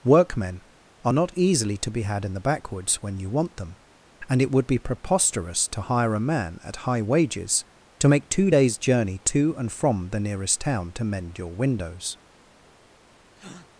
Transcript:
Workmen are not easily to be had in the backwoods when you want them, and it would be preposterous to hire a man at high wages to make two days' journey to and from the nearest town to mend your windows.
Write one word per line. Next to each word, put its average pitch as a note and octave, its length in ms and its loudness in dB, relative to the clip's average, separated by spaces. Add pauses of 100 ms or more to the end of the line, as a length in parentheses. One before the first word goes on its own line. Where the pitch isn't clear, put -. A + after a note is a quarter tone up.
Workmen A#2+ 580 4 (420)
are B2 100 2
not E3 240 0
easily D3 400 2
to G#2+ 160 -6
be A2+ 120 -4
had G2+ 200 -2
in G2 80 -6
the F#2+ 80 -6
backwoods G2 640 -4
when G2+ 160 -8
you F#2+ 120 -6
want D#3 280 -2
them, F#2 240 -12 (480)
and B2+ 120 4
it C3 80 2
would C3 160 2
be B2+ 120 0
preposterous - 880 -2
to - 140 -6
hire A#2+ 320 0
a G#2+ 80 0
man A#2 420 -2
at - 240 -10
high B2 140 0
wages A2+ 640 0 (340)
to C#3+ 80 6
make C#3+ 220 4
two G3 200 2
days' C#3 300 6
journey A2+ 400 2
to D3 400 0
and A#2 160 -4
from G2+ 360 0
the G#2+ 100 -2
nearest G2+ 420 -2
town F#2 320 -2
to A#2 120 -4
mend F#2 340 -6
your E2+ 160 -10
windows. F#2+ 640 -4 (1600)